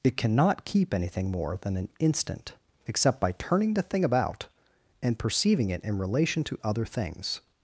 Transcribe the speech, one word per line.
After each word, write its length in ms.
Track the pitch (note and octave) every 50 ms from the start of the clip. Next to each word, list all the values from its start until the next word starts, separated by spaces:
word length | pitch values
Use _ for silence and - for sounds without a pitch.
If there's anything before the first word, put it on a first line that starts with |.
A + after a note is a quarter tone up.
| -
It 140 | C3 -
cannot 480 | - - A2+ G#2+ B2 D#3 G3 - - _
keep 280 | - - G3+ F#3 - -
anything 380 | F#2 F2+ F2 - F#2 F#2+ F#2+
more 260 | F#2 F2 D#2+ D2 F2+ F#2
than 160 | - G2+ F#2+
an 120 | F#2 F#2 - _ _
instant 540 | D#3+ D#3 D3+ - - - - - - - - _ _ _ _ _ _
except 320 | - A#2 - - C#3 B2 -
by 140 | - F#2 F2+
turning 360 | _ - - F3 F#3+ G#3+ A3 G#3+
the 80 | G3+
thing 220 | F#3 - - F#3+ F3+
about 440 | C3 B2 B2+ G#2+ - - - - - _ _ _ _ _ _ _ _ _ _
and 180 | - B2 A#2 -
perceiving 500 | - A2 - - - G#3 G#3+ D#3 A2+ F#2+
it 140 | F2+ - -
in 140 | G#2+ G#2
relation 460 | F#2+ F#2+ F#2 G#2+ C#3 E3 E3 - E3 D3
to 140 | - - - -
other 220 | A2 A2 A#2 A2
things. 560 | - - B2 G#2 D#2 - - - - - - _ _ _ _